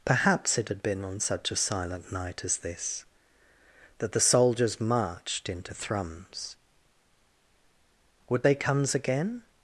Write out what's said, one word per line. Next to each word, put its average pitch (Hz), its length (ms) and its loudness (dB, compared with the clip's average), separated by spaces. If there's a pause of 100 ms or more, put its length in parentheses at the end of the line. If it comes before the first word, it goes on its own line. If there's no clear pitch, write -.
Perhaps - 520 2
it 110 120 -4
had 98 120 -6
been 98 220 -2
on 95 160 -8
such - 320 -4
a - 40 -8
silent 90 560 -4
night 90 320 -6
as 92 140 -2
this - 480 -8 (960)
that 107 140 -4
the 117 60 2
soldiers 120 600 4
marched 110 680 -2
into 92 280 -8
Thrums. 90 800 -8 (1700)
Would 123 160 0
they 143 120 8
comes 139 400 2
again? 160 460 -2 (220)